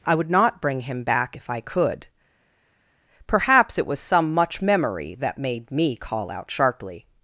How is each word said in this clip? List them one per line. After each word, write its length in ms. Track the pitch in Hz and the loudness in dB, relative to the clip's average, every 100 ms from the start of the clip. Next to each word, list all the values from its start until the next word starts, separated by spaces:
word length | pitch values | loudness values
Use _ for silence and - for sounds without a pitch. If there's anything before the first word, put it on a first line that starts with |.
I 100 | - | 0
would 140 | 165 165 | 0 2
not 320 | 180 226 - | 2 2 0
bring 200 | 147 131 | -4 -4
him 220 | 123 123 | -6 -6
back 340 | 120 120 123 | 0 0 0
if 140 | - - | -8 -8
I 120 | 120 | -8
could. 460 | - 185 143 78 - _ _ _ _ _ _ _ _ _ _ _ - | -4 0 0 0 -12 _ _ _ _ _ _ _ _ _ _ _ -2
Perhaps 500 | 208 - 262 - - | 0 6 4 4 0
it 80 | - | -2
was 140 | 143 | 0
some 340 | - 180 160 | 2 2 4
much 280 | 165 170 - | 2 0 0
memory 540 | 196 196 131 90 73 104 | 0 2 0 -4 -8 -6
that 220 | 135 - | -6 -4
made 320 | 135 120 117 | -6 -6 -6
me 260 | 135 165 113 | -2 0 -2
call 340 | - 110 92 | -6 -6 -6
out 200 | 90 - | -8 -8
sharply. 560 | - 131 - 98 85 _ _ | 0 0 0 -12 -14 _ _